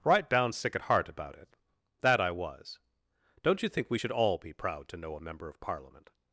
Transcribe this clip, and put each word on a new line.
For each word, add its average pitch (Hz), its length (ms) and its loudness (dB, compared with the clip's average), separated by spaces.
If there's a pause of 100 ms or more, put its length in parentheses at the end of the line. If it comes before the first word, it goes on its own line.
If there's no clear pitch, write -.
"Right - 260 4
down 123 240 4
sick - 220 -4
at - 80 -4
heart 98 260 2
about 76 260 -10
it; - 200 -20 (460)
that 127 180 4
I 90 120 2
was. 85 480 -8 (640)
Don't 185 180 2
you 226 80 -2
think - 200 -4
we 120 80 0
should 113 160 -2
all 113 260 4
be 80 160 -12
proud 78 360 -6
to 90 80 -12
know 80 180 -8
a 73 60 -12
member 80 280 -10
of 73 120 -16
Parliament?" 67 500 -10 (220)